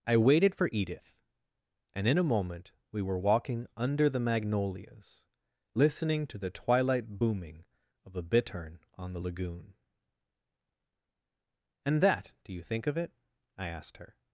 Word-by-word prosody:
I 120 0 +5
waited 155 - +7
for 180 - +1
Edith, 95 -5 -5 0.8
and 100 +3 -1
in 140 +7 +5
a 180 - +4
moment 95 - -2 0.2
we 105 -2 -3
were 95 -1 -2
walking 115 +4 +1
under 145 +6 +2
the 130 -3 -1
magnolias, 105 -2 -3 0.5
listening 150 +3 +2
to 105 - -11
the 95 -2 -5
twilight 125 -1 +1
booming 90 -8 -2 0.4
of 95 0 -19
a 90 - -3
bittern 85 -4 -1
on 90 -1 -9
the 90 - -7
lagoon. 90 -1 -7 2.1
"And 150 +3 +2
that 195 -1 +3
do - - -15
you 90 -2 -8
think 115 - -5
of 150 - 0
it?" 170 0 -4 0.4
I 95 -2 -5
asked 85 -2 -12
her. - - -19
110 Hz, 145 wpm, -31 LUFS, 90-130 Hz, 2.1 s, waited